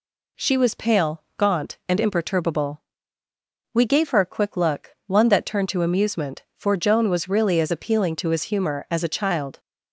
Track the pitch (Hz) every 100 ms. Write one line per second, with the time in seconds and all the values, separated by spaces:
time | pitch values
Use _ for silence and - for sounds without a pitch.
0 | _ _ _ _ - 262 247 - 226 214
1 | 156 160 _ - 208 170 139 - - 185
2 | 226 180 - 185 165 151 143 151 _ _
3 | _ _ _ _ _ _ _ 226 240 285
4 | 320 220 185 - 202 - 170 147 - _
5 | - 190 233 196 - 208 190 180 170 180
6 | 208 - 143 135 _ _ 202 196 202 220
7 | 220 175 175 202 220 170 160 165 - 220
8 | 185 160 165 160 - 202 175 143 - 165
9 | 165 - 196 170 139 - _ _ _